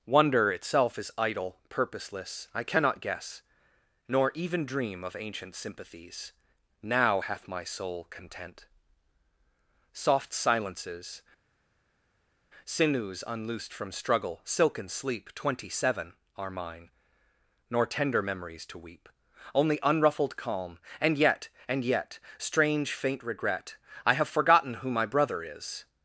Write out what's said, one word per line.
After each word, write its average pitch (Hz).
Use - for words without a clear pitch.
Wonder 127
itself 123
is 107
idle, 98
purposeless; -
I 117
cannot 147
guess -
Nor 135
even 165
dream 120
of 92
ancient 98
sympathies. 87
Now 110
hath -
my 90
soul 90
content. -
Soft -
silences, 95
Sinews 120
unloosed 113
from 98
struggle, 101
silken 131
sleep, 127
twenty 127
seven 98
Are 98
mine; 85
nor 120
tender 131
memories 87
to -
weep. 85
Only 151
unruffled 151
calm; 92
and 156
yet, 139
and 131
yet, 117
Strange, 151
faint 135
regret, 104
I 120
have 147
forgotten 151
who 131
my 110
brother 110
is! 80